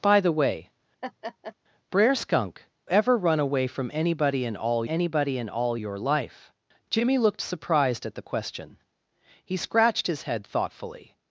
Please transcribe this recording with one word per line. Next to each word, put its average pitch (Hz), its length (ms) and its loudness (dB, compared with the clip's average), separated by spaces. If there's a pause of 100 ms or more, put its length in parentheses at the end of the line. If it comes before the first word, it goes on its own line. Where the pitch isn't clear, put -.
By 202 180 6
the 180 120 2
way, 127 400 0 (1160)
Brer 220 260 4
Skunk' 113 480 -2 (200)
ever 214 320 2
run 170 220 2
away 135 300 0
from 127 260 -4
anybody 151 500 0
in 113 120 -4
all 117 320 0
anybody 151 480 0
in 117 120 -4
all 120 280 -2
your 104 220 -6
life?" 123 540 -4 (400)
Jimmy 240 260 2
looked 220 240 2
surprised 147 640 0
at 110 80 -6
the - 140 -12
question. - 500 -8 (680)
He 185 140 -6
scratched 226 480 0
his 156 180 -4
head 117 220 -4
thoughtfully. 90 680 -6 (160)